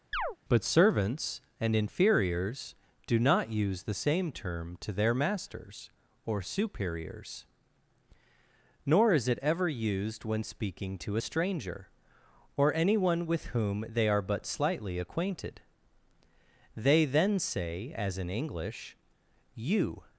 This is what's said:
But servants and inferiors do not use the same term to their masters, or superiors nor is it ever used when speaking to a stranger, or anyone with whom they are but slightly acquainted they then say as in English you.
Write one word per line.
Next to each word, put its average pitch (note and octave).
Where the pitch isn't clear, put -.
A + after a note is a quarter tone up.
But A#2
servants D3
and A2+
inferiors A#2
do A#2
not D3
use G2+
the G#2+
same D#3+
term E2+
to G#2
their G#2+
masters, B2+
or G#2
superiors E2+
nor G#3
is B2+
it B2
ever E3
used A2
when G#2+
speaking F#2+
to G#2
a A2
stranger, D3+
or C#3+
anyone F3
with D#3+
whom G#2
they A2+
are G#2
but G2
slightly A2+
acquainted F3
they C#3
then F3
say F2+
as G2
in F2+
English G2
you. A#2+